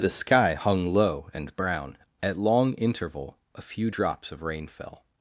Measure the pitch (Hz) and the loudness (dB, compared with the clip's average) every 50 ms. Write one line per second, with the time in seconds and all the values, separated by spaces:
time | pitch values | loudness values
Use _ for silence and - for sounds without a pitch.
0 | 104 92 - - - - 135 127 113 87 78 76 - 104 98 95 90 87 90 101 | 0 2 0 0 2 4 6 6 6 4 0 0 2 2 2 2 2 2 4 4
1 | 107 95 76 71 71 - - 78 73 73 _ - 95 92 87 78 71 69 - _ | 4 4 0 -4 -8 -10 -10 -10 -10 -8 _ -4 -2 -2 -2 -4 -6 -10 -14 _
2 | _ _ _ _ - 98 92 92 104 107 113 123 131 131 - - 110 117 113 - | _ _ _ _ -4 -4 -2 0 2 4 4 4 4 2 0 0 0 0 0 -2
3 | 90 78 76 73 69 65 - _ _ _ _ - - - - 104 113 113 101 - | -6 -6 -6 -10 -10 -10 -14 _ _ _ _ -20 -18 -12 -6 -4 -2 -2 0 0
4 | 101 85 73 - - - - 67 80 82 78 78 78 - - - - - - - | -2 -2 -2 -4 -10 -14 -12 -8 -6 -6 -6 -6 -8 -12 -12 -14 -16 -16 -16 -20
5 | _ _ _ _ | _ _ _ _